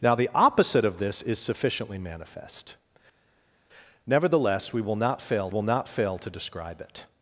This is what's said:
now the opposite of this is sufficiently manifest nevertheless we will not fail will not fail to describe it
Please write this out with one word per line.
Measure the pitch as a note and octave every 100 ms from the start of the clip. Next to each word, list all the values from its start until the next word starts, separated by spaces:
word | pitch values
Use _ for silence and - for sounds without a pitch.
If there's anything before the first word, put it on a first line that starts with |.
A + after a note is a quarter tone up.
now | A#2+
the | A#2 B2
opposite | - B3+ - F3+ C3
of | G#2+ F2
this | G2+ -
is | A2+ A2
sufficiently | - A2+ C3 - G2+ G2
manifest | F2+ E2 D#2+ - - - - - _ _ _ _ _ _ _ _ _ - - _ -
nevertheless | C#3 E3+ D#3+ A2+ G2 -
we | A#2+
will | G#2 G#2+
not | A#2 C3+
fail | - A2 F#2+
will | G#2
not | G#2 B2 -
fail | - G2+ F#2
to | -
describe | F2 - F2+ E2 E2
it | - - - _